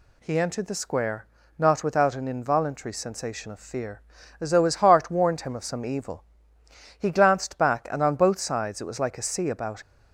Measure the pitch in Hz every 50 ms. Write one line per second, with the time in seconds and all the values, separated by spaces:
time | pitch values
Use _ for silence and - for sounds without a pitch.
0 | _ _ _ _ _ - 156 160 175 175 - 220 196 - 202 - - _ - 131
1 | 117 110 107 110 - _ _ _ _ _ _ - 160 160 156 - - 151 - 151
2 | 143 139 127 131 131 131 127 123 120 135 147 156 160 147 135 - - 123 107 -
3 | - 120 110 - - 117 107 - - 110 104 - - - - 127 117 104 104 -
4 | _ _ - - - - - _ 165 151 170 175 165 165 156 - 208 196 175 160
5 | - - 170 175 180 170 165 151 - 135 123 113 - - 127 120 117 120 135 135
6 | 120 - 82 - _ _ _ _ _ _ _ _ _ _ - - - - - _
7 | - 196 156 190 202 190 190 190 - - - - 165 143 117 117 _ - - 143
8 | 147 147 147 139 180 185 196 - - - 143 117 110 104 101 - 113 82 110 139
9 | 135 123 - - - - - - 180 151 117 - 117 107 107 - - _ _ _
10 | _ _